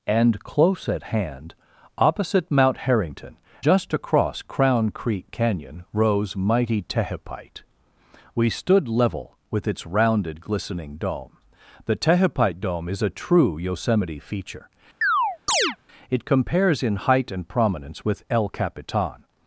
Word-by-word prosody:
And, 115 0 +3
close 170 +4 +2
at - - -2
hand, 80 -8 -5 0.4
opposite 190 -3 +2
Mount 135 -3 +4
Harrington 110 - -2 0.2
just - - +3
across - - +1
Crown 125 -5 +2
Creek 105 -3 -5
Canyon, 90 -7 -3
rose 105 -2 +1
mighty 110 +3 +1
Tehipite. 90 - -6 0.7
We 115 0 +3
stood 185 - +2
level 120 +1 0
with - - -3
its - - -3
rounded 100 -4 +1
glistening 85 -6 -6
dome. - - -6 0.5
The 110 - +1
Tehipite 165 - +2
Dome 85 -3 -4
is 95 +3 -4
a 105 - +1
true 95 - +3
Yosemite 90 -2 -1
feature. 95 +4 -10 1.4
It 125 -2 -1
compares 150 +5 +2
in 110 -5 0
height 130 +5 +2
and 90 -3 -6
prominence 90 - -2
with 105 - -2
El 110 -3 +2
Capitan. - - -4
110 Hz, 125 wpm, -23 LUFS, 90-125 Hz, 1.4 s, Mount